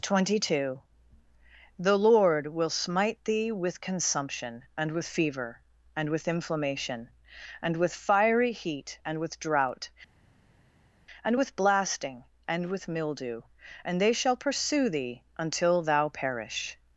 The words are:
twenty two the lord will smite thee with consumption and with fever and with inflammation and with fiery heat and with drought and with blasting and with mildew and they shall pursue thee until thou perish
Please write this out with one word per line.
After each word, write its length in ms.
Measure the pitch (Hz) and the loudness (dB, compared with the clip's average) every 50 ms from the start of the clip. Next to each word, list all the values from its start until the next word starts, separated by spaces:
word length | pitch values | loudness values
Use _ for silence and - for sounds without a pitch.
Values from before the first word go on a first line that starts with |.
twenty 540 | - - 196 190 190 196 208 220 - - 170 | 0 2 2 2 2 2 2 0 2 0 0
two 260 | 143 139 135 131 131 _ _ _ _ _ _ - - _ _ _ _ - - - - - - _ | 0 0 -2 -4 -8 _ _ _ _ _ _ -20 -20 _ _ _ _ -20 -20 -20 -20 -20 -20 _
the 180 | - 175 196 202 | -2 2 4 4
lord 520 | 196 202 220 233 220 202 175 156 151 143 | 6 8 8 8 8 8 6 4 2 0
will 240 | 151 160 165 165 160 | -2 -2 0 0 0
smite 520 | - - - 180 175 180 202 220 226 _ _ | 0 -2 -2 0 2 2 2 0 -2 _ _
thee 280 | - 220 220 220 226 | 0 0 0 0 -2
with 300 | 226 190 175 180 170 - | -2 -2 -2 -4 -4 -4
consumption 800 | - 190 190 175 - - - 147 139 135 - - 131 120 117 120 - - _ | -6 -4 -4 -2 -2 -2 -2 -2 -4 -4 -8 -8 -8 -10 -10 -12 -18 -12 _
and 160 | - 156 156 156 | -4 -4 -2 -2
with 140 | 170 156 | -4 -6
fever 540 | - - - 165 151 135 135 123 117 117 - _ _ _ _ _ - _ | -2 0 0 0 0 0 -4 -6 -6 -8 -14 _ _ _ _ _ -10 _
and 140 | 156 156 147 | -4 -2 -2
with 180 | 156 156 - | -2 -2 0
inflammation 840 | 175 165 170 - - 165 151 147 139 139 139 - - 127 117 117 - - _ _ - - - - - - - | -2 -2 -2 -2 -2 -4 -2 -2 -2 -2 -4 -6 -6 -6 -8 -8 -14 -20 _ _ -20 -20 -18 -18 -18 -14 -6
and 160 | - 170 165 | -4 -2 0
with 160 | 165 175 160 - | 0 0 -2 -2
fiery 580 | - - - 202 196 214 226 226 233 247 247 | -4 0 2 4 6 6 4 4 4 2 0
heat 460 | 220 - - 175 151 139 - - - - _ | -2 -4 -6 -6 -6 -6 -10 -14 -18 -12 _
and 140 | 151 160 156 | -6 -4 -4
with 220 | 165 156 - _ | -6 -6 -8 _
drought 480 | - 160 151 143 135 127 - - - - _ - - _ _ _ _ _ _ _ _ _ _ _ _ _ _ _ _ _ _ _ _ - - - - | -4 0 2 2 2 0 -2 -8 -14 -16 _ -20 -20 _ _ _ _ _ _ _ _ _ _ _ _ _ _ _ _ _ _ _ _ -20 -20 -6 -2
and 160 | 220 233 254 | 0 2 2
with 180 | 269 - - | 0 0 0
blasting 680 | - 190 196 196 196 190 185 - - - 135 131 120 - _ _ _ _ | 2 4 4 4 4 2 0 -4 -6 -6 -10 -10 -12 -20 _ _ _ _
and 220 | - 165 175 180 175 | -4 -4 -2 -2 -4
with 180 | 190 185 - | -4 -6 -6
mildew 540 | - 165 165 160 151 147 - 131 120 117 117 - _ _ _ - - - - - | -6 -4 -2 -2 -4 -4 -4 -6 -6 -6 -8 -10 _ _ _ -20 -20 -20 -10 -6
and 180 | 170 180 180 | -4 0 2
they 120 | 196 220 240 | 4 2 2
shall 240 | - - 262 254 | 2 0 0 0
pursue 520 | - - 285 262 - - - 294 294 269 226 | 0 -2 -4 -2 -2 -2 0 2 2 2 2
thee 340 | 160 147 127 123 120 120 _ _ _ | 0 -2 -4 -4 -8 -12 _ _ _
until 460 | - 165 160 - - 175 175 175 175 160 | -6 -4 -4 -2 2 2 4 2 2 2
thou 260 | 156 151 147 151 151 | 2 2 2 2 0
perish 680 | - - 143 131 127 117 107 - - - - - - _ _ _ _ | -2 -4 -4 -4 -4 -4 -8 -8 -8 -8 -8 -10 -14 _ _ _ _